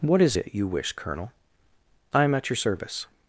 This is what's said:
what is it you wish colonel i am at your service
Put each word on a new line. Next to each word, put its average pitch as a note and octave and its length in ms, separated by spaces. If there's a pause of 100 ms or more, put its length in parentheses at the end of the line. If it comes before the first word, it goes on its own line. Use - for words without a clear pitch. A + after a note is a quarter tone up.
what E3+ 200
is D3 140
it - 200
you G2+ 120
wish F2 280
colonel E2+ 400 (800)
i C#3 100
am C#3+ 100
at C3 160
your B2 60
service - 500 (220)